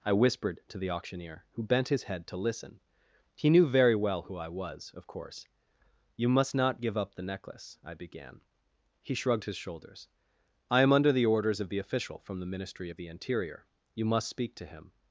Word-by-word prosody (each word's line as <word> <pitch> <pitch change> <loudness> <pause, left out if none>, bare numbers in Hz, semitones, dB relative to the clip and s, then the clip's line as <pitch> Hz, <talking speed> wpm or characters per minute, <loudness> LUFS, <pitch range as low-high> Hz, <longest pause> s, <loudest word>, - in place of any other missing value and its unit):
I 105 - +1
whispered 125 +4 +2
to - - -11
the 95 -1 -4
auctioneer, 85 -2 -8
who 115 - -6
bent 125 +4 +2
his 140 -3 0
head 90 -4 -7
to 90 - -8
listen. 115 +4 -5 0.6
He 150 - +3
knew 175 0 +8
very 125 -3 +6
well 100 -5 -1
who 95 - -10
I 80 -1 -7
was, 85 -1 -9
of - - -15
course. - - -12 0.7
'You 120 +1 +1
must 135 +1 +3
not 130 -2 +2
give 115 -3 -3
up 100 -1 -3
the 90 - -9
necklace,' 95 +1 -10
I - - -11
began. - - -15 0.6
He - - -5
shrugged - - 0
his - - -6
shoulders. - - -12 0.6
'I 125 +1 +6
am 135 +1 +7
under 145 +1 +7
the 125 -3 +3
orders 110 -1 +2
of 100 - -4
the 100 - -5
official 105 +4 -4
from 95 -2 -9
the 90 - -7
Ministry 95 -1 -8
of 85 - -10
the 90 - -11
Interior. 85 0 -5 0.3
You 110 - -2
must 115 0 +1
speak 120 -2 -6
to - - -12
him.' - - -18
110 Hz, 205 wpm, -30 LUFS, 95-125 Hz, 0.7 s, knew